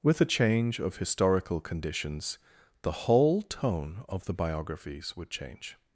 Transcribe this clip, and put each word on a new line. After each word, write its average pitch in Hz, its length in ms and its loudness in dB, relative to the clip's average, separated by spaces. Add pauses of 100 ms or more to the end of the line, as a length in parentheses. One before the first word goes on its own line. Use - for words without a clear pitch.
With 160 160 4
a 147 60 6
change 117 540 2
of - 180 -2
historical 92 640 2
conditions 76 760 -6 (420)
the - 220 -4
whole 151 400 4
tone 90 640 -4
of 95 160 -6
the 90 80 -4
biographies 78 840 -6
would 82 140 -12
change. - 460 -12 (200)